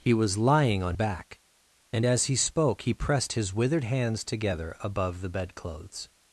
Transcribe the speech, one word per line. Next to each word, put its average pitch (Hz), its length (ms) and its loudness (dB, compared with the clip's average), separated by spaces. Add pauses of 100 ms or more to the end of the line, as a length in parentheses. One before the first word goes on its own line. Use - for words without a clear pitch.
He 120 140 4
was 110 200 2
lying 120 460 4
on 90 140 0
back, 95 480 -4 (500)
and 113 140 0
as 123 220 2
he 131 100 0
spoke 131 460 0
he - 120 0
pressed - 400 0
his 98 200 -2
withered 127 320 0
hands 117 400 -2
together 92 560 -4
above 92 400 -2
the 92 80 -6
bedclothes. 90 800 -8 (240)